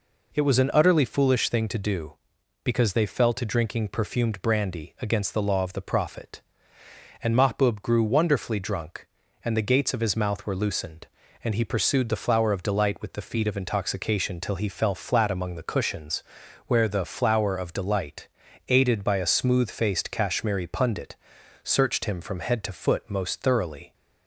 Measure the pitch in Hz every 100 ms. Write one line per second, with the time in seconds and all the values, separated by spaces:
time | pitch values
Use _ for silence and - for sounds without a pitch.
0 | _ _ _ - 143 127 131 156 165 170
1 | 135 - 135 127 - 117 110 110 104 92
2 | 78 - _ _ _ _ - - 113 117
3 | 107 - 120 117 107 120 113 117 107 -
4 | 107 127 117 101 113 107 98 85 76 _
5 | 107 110 98 110 101 95 92 98 - 113
6 | 87 - - - _ _ _ - - -
7 | - - 117 117 131 - 131 107 - 117
8 | 110 131 165 139 - 107 95 92 78 -
9 | - _ _ _ 120 110 104 131 135 113
10 | 110 113 104 101 - 95 104 - 82 80
11 | - _ _ - 117 107 117 117 - 135
12 | 117 107 - 113 110 98 104 101 104 98
13 | 101 - - 110 104 98 92 101 - 98
14 | - 104 - 87 - 90 101 - 107 95
15 | - 120 107 92 90 85 - 143 - 82
16 | 76 - _ - - - _ 117 110 98
17 | 87 - 113 110 104 92 87 - 95 104
18 | 78 - - _ - - - 131 123 107
19 | 98 98 90 - 123 127 120 - 110 95
20 | - - 101 - 107 98 87 - 127 98
21 | 69 - _ - - - - - 135 -
22 | - 92 - 92 - 120 - - - 101
23 | - 101 92 - 131 123 87 73 76 _
24 | _ _